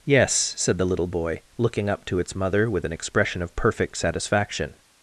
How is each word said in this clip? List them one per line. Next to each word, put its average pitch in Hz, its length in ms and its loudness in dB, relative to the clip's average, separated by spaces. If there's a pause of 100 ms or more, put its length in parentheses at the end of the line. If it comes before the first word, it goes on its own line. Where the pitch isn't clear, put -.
"Yes," - 520 4
said 104 200 0
the 92 80 2
little 90 220 0
boy, 82 340 -4 (160)
looking 110 320 0
up - 160 -4
to 92 140 0
its - 160 -4
mother 98 340 2
with 87 160 -2
an 80 80 -4
expression - 480 -2
of 85 160 -6
perfect - 420 0
satisfaction. 85 760 -2 (280)